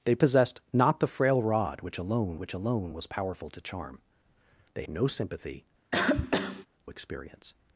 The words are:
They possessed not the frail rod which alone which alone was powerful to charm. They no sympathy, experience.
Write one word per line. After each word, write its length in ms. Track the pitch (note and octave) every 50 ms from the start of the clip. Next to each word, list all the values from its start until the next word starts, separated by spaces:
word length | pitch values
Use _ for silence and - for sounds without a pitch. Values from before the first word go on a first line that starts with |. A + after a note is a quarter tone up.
| _
They 120 | B2 A#2+
possessed 460 | - D#3+ C#3 B2+ C3+ B2 - - - _ _ -
not 260 | B2 B2 C#3+ D#3 -
the 80 | -
frail 360 | - - - C3+ C3 C3+ B2+ A2
rod 380 | A2 A2 A2 G2+ D2+ C#2 -
which 180 | - F2+ - -
alone 400 | E2+ F2+ A2+ A#2+ A2 F2+ E2
which 180 | D2+ F2+ - -
alone 380 | F2 F#2+ A#2 B2 A2 F#2 E2+
was 140 | D#2 E2 -
powerful 440 | - - G#2 G2 F#2+ F2+ - E2 D2+
to 100 | - -
charm. 400 | _ - - F#2 D#2 C2 - - _ _ _ _ _ _ _ _ _ _ _ _ _ _ _
They 100 | - B1+
no 180 | - D2+ E2 A#2+
sympathy, 580 | C#3 - - A#2 - - - - C#2+ C2+ C#2 _ _ _ _ _ _ - - - - D4 C#4 B3+ - - F#3+ F#3+ F#3+ - - - _ _ _ _ -
experience. 680 | - - - - - C#2 C#2 - - _ - - - _ _ _ _